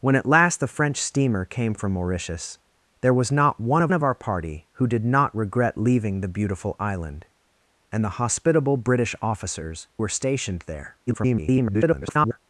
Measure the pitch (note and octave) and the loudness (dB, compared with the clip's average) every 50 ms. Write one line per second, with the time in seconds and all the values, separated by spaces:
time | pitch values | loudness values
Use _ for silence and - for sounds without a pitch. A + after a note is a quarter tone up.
0 | - C3+ C3+ C3 - B2+ D3+ D#3+ E3+ F3 - - C#3+ B2 - - D3+ D3 C3 - | 4 4 2 2 4 4 6 6 6 4 2 -2 -4 -4 0 0 0 0 0 -4
1 | - - - C#3 C#3 B2+ A2 F#2+ F#2 - - B2 A#2 A2+ G#2+ - - G2+ F#2+ F#2 | -6 -2 0 2 2 2 2 0 -2 -4 -4 -2 -2 -2 -2 -2 -2 -2 -2 0
2 | F2 F2+ F#2 E2+ - - E2 D#2+ - - - _ _ _ _ _ _ _ _ _ | 0 -2 -2 -2 -4 -6 -8 -8 -8 -12 -14 _ _ _ _ _ _ _ _ _
3 | - B2+ B2+ B2+ B2 G#2+ C#3 D3 C#3+ C#3+ - - A2+ A#2 C#3 E3 E3+ D#3 F#3 E3 | 2 2 4 4 2 2 2 4 4 2 2 0 -2 0 2 2 4 2 2 2
4 | D3 C3+ A#2+ _ - A#2+ G2 F2 E2 E2 D2+ D#2 _ _ _ - B2+ A#2 A#2 A#2 | 2 0 0 _ -4 -4 -4 -4 -4 -6 -10 -10 _ _ _ -2 0 0 2 0
5 | G#2+ A#2+ B2+ C#3 C#3+ - - G#2+ A2 G2 - B2 B2 A2+ - - G#2+ A#2+ B2 B2 | 0 2 2 2 2 2 0 -4 -4 -2 0 0 0 0 0 0 2 2 2 2
6 | G#2+ G#2+ F#2+ F#2+ G2 F#2 F2 G2+ G#2 G2 G2 - - G2+ - - G2 G#2 G2 F2+ | 0 -2 -4 -2 -4 -4 -2 -2 -2 -2 -2 -4 -4 -6 -4 -4 -4 -4 -4 -4
7 | E2 D#2 C#2+ D2+ - _ _ _ _ _ _ _ _ _ _ _ _ _ - A2+ | -8 -10 -10 -14 -16 _ _ _ _ _ _ _ _ _ _ _ _ _ -2 -2
8 | A2 G#2+ - - A#2+ A2+ - - _ D#3+ D#3 D#3+ C3+ C#3 C#3 C3 A2 B2+ B2+ A#2+ | -2 -2 -2 -2 -2 -2 -2 0 _ 2 2 2 2 2 0 0 2 0 2 2
9 | A#2+ - - - - A2 A2 - - F#2+ - - D#2 D#2+ D#2+ D#2+ - _ _ - | 0 -2 -4 -6 -4 -4 -4 -4 -6 -10 -8 -8 -10 -10 -10 -12 -16 _ _ -6
10 | A2 G2 - - - C3 C#3 C3 - - F#2 E2+ - - D#2 D2 D2 - - _ | -6 -4 -4 -4 -2 -2 -2 -2 -4 -6 -6 -8 -8 -10 -12 -12 -12 -16 -20 _
11 | _ B2 A2+ - C3 C3 A#2+ G#2+ D2+ B2+ C3 C3 B2+ A2 G2 G#2+ E3+ D#3+ E3 - | _ -4 -2 0 2 2 2 2 2 2 2 2 2 2 2 2 2 2 0 -2
12 | - - - D3+ D3+ - - _ _ | -4 0 2 2 2 2 0 _ _